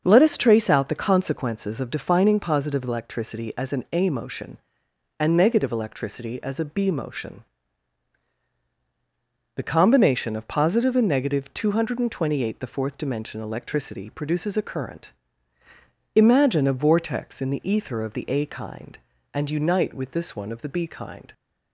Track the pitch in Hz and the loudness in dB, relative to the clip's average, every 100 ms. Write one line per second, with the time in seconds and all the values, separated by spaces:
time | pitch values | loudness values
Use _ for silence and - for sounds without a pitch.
0 | 180 220 302 - 247 220 - 143 135 151 | 8 8 8 4 4 4 6 2 2 -4
1 | - 190 - 143 123 113 104 113 123 143 | 2 2 2 -2 -2 -4 -6 -6 -6 -6
2 | - 180 202 208 - 147 139 139 123 117 | 0 4 4 2 0 0 0 -2 -2 -6
3 | - - 110 110 113 - 131 135 - 170 | -4 -6 -6 -6 -6 -6 -4 -4 -4 -2
4 | 185 131 131 - - 120 _ _ _ _ | 0 -2 -6 -12 -12 -16 _ _ _ _
5 | _ _ 156 170 202 226 135 117 110 - | _ _ 2 4 4 4 0 -2 -6 -6
6 | 104 - 113 123 135 135 151 - 196 147 | -8 -6 -8 -6 -6 -6 -4 -2 0 -2
7 | - - - - _ _ _ _ _ _ | -6 -10 -12 -14 _ _ _ _ _ _
8 | _ _ _ _ _ _ _ _ _ _ | _ _ _ _ _ _ _ _ _ _
9 | _ _ _ _ _ - - 160 190 254 | _ _ _ _ _ -10 0 4 6 6
10 | 180 127 113 110 - 156 160 214 254 247 | 4 2 -4 -6 -4 0 2 2 2 2
11 | 214 135 135 139 135 - 208 208 226 127 | 2 0 0 -2 -4 -4 -2 0 -2 -2
12 | 240 - 151 147 117 - - - 135 - | -4 -2 -2 0 -2 -4 -8 -4 -4 -4
13 | 143 113 110 110 110 110 - 147 - 101 | -4 -4 -6 -8 -6 -6 -4 -4 -4 -10
14 | 104 - 147 175 214 202 - 160 123 - | -12 -10 -4 -2 0 -4 -4 -6 -6 -10
15 | - _ _ _ _ _ _ - _ _ | -18 _ _ _ _ _ _ -20 _ _
16 | _ - 220 254 285 170 139 127 151 165 | _ 4 6 6 4 4 2 2 2 2
17 | - 135 - - 131 139 - 214 - 113 | 0 -8 -8 -6 -4 -4 -2 -2 -2 -6
18 | 110 - - 139 147 - 104 - - - | -4 -6 -4 -4 -4 -8 -10 -12 -16 -20
19 | _ _ _ 143 147 151 156 185 165 - | _ _ _ -6 -2 -2 0 0 0 -4
20 | 131 165 165 - 101 113 143 175 165 - | -4 -4 -6 -8 -8 -8 -6 -6 -6 -10
21 | 101 92 - _ _ _ _ | -12 -12 -18 _ _ _ _